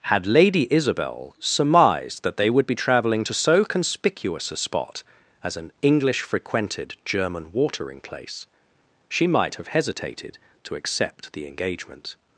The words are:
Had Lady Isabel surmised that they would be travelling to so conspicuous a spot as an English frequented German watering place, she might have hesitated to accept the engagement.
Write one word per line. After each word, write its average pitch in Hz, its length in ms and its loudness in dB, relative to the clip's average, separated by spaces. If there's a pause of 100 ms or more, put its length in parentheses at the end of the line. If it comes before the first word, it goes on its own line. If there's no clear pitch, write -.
Had 101 220 2
Lady 160 460 6
Isabel 80 680 -2
surmised 143 840 4
that 90 140 -2
they 104 120 2
would 131 180 4
be 127 80 0
travelling 113 480 2
to 110 100 -4
so 170 320 4
conspicuous - 840 -4
a 78 60 -8
spot - 460 -6 (400)
as 87 140 -6
an 80 140 -12 (100)
English 139 400 4
frequented 101 760 -4 (100)
German 87 480 -4
watering 76 480 -2
place, - 460 -14 (600)
she - 200 0
might 113 280 2
have - 140 -14
hesitated 110 720 -4 (240)
to - 120 -8
accept - 580 -6
the 76 140 -10
engagement. 85 680 -8 (240)